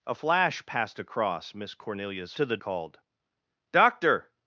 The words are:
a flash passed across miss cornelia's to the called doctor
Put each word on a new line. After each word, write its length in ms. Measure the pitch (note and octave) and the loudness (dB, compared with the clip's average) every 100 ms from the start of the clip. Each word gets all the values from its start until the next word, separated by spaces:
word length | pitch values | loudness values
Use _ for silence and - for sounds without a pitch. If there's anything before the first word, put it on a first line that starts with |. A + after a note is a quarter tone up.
| - | -6
a 80 | |
flash 520 | A#2+ D3+ F3+ F3 - | -4 2 4 2 0
passed 320 | - B2 A2 - | -4 -2 -2 -6
across 560 | F#2 - G#2 E2+ - | -6 0 0 0 -6
miss 200 | G2+ G2+ | -10 -12
cornelia's 600 | - - G2+ G2+ F#2+ F2 - | -10 -8 -6 -6 -8 -8 -4
to 100 | C3+ | -2
the 120 | G#2+ | 0
called 420 | G2+ F2+ D#2+ - _ _ _ _ _ _ _ | -2 -4 -6 -14 _ _ _ _ _ _ _
doctor 640 | E3+ A#3 - E3 G2 - _ | 4 4 4 2 2 -2 _